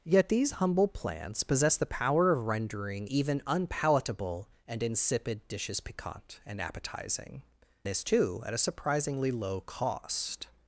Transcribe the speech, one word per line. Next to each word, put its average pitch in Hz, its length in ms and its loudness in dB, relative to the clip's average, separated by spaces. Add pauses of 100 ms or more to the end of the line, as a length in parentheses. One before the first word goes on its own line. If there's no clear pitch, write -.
Yet 185 260 6
these 254 240 2
humble 185 340 4
plants 87 560 -6
possess 147 340 4
the - 80 2
power 156 460 2
of 120 160 2
rendering 104 600 -2
even 139 380 2
unpalatable 135 1000 0 (180)
and 117 160 -4
insipid 117 680 -2
dishes - 320 -6
piquant - 680 -12
and 101 140 -8
appetizing, - 840 -8 (440)
this, 98 160 -4
too, 117 420 2
at 107 80 -6
a 117 40 -2
surprisingly 143 720 0
low 98 300 -2
cost. - 880 -6 (180)